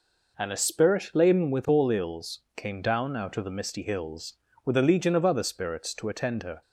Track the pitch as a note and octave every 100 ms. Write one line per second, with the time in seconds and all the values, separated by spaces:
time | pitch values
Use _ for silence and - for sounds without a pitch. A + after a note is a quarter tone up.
0 | _ _ _ - G2+ G2 - - E3 G3
1 | - D3+ F3 F#3 D#3 C3 C#3 D3+ C3+ G#2+
2 | E2+ E2 E2 - _ - G#2 G2 G#2 A#2
3 | C3+ C3 F#2+ - G2 F#2+ - - G2 G2
4 | D#2+ D#2+ - _ _ _ - B2+ C#3 F#3
5 | F3 E3+ F3+ C3+ G2 - F2+ E2 - -
6 | G#2+ - B2+ A2+ F#2+ D#2+ _